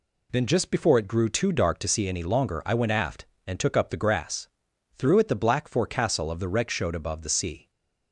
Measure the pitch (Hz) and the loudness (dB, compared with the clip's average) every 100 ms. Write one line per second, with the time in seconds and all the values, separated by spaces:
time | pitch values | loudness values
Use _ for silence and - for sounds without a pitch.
0 | _ _ _ 123 120 175 - 175 175 123 | _ _ _ -2 2 0 0 0 4 4
1 | 98 113 113 - 196 165 87 82 - - | 4 0 0 0 0 2 2 0 -2 -2
2 | 95 90 82 120 123 80 - 120 117 107 | -2 -4 0 0 0 -4 -2 0 0 0
3 | 78 - - _ - 92 143 - - 90 | -2 -8 -20 _ -10 -2 0 0 0 0
4 | 104 95 73 - - _ _ _ _ - | 0 0 -4 -10 -12 _ _ _ _ -2
5 | 127 202 214 110 113 139 - 127 101 - | 4 4 2 0 2 0 0 -2 -2 -2
6 | 113 - 78 85 92 107 117 - 90 82 | -2 -2 -4 -4 -2 -2 -2 -4 -2 -4
7 | 78 80 80 - 92 71 _ _ _ _ | -6 -8 -4 -4 -4 -10 _ _ _ _
8 | _ | _